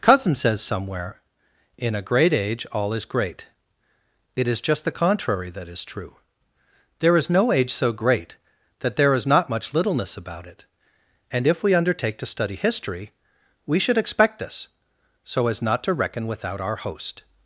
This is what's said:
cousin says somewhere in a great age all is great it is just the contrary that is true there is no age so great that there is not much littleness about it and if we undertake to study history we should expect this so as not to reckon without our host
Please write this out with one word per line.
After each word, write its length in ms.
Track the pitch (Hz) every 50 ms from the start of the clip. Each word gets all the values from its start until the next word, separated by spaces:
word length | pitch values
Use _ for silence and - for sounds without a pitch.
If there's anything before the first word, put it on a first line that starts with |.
cousin 320 | - - 262 262 - 190 143
says 280 | - - 117 110 98
somewhere 600 | - - 110 95 98 98 95 90 90 90 - _ _ _ _ _ _ _ _ _ _ _ _
in 160 | - 120 117 107
a 80 | 104
great 320 | 95 - 123 127 151 175 160
age 320 | 110 98 104 113 117 - -
all 200 | - 107 101 104
is 140 | 110 113 -
great 440 | _ - 127 104 90 - - - _ _ _ _ _ _ _ _ _ _ _ _ _ _ _ _ _ _
it 120 | - 127
is 120 | 120 117 -
just 240 | - - 151 - -
the 140 | 160 -
contrary 540 | - 170 180 208 196 - - 104 92 90 90
that 160 | 85 95 90
is 180 | 85 87 - -
true 320 | - - 101 87 - - _ _ _ _ _ _ _ _ _ _ _ _ _ _ _ _ _
there 160 | - 165 175
is 140 | 165 139 -
no 220 | 175 185 214 254
age 200 | 196 135 127 120
so 220 | - - 139 120 110
great 420 | 107 110 123 127 92 85 - - _ _ _ _ _ _ _ _ _
that 160 | - 127 -
there 180 | - 143 143 135
is 140 | 127 -
not 220 | 139 139 165 170 -
much 260 | 117 113 - - -
littleness 420 | 156 185 220 175 123 98 - -
about 300 | - 87 87 82 82 85
it 180 | 87 85 - - _ _ _ _ _ _ _ _ _ _ _ _ _
and 160 | - 123 123
if 160 | 147 175 -
we 140 | - 202 185
undertake 420 | 175 170 180 170 - - 110 107
to 140 | - - -
study 240 | - - 110 98 101
history 560 | - - 220 233 - - - 90 87 104 - _ _ _ _ _ _ _ _ _ _ _
we 100 | - 147
should 220 | 196 - - 240 226
expect 400 | 190 - - - 214 220 - -
this 300 | - - - - - _ _ _ _ _ _ _ _ _ _ _ _
so 220 | - - 131 120
as 160 | 117 110 -
not 220 | 117 113 107 - -
to 100 | - 180
reckon 320 | 143 98 90 - 117 113
without 340 | 110 110 - - 92 95 95
our 180 | 92 98 110
host 440 | - - 107 80 76 - - - - _ _ _ _ _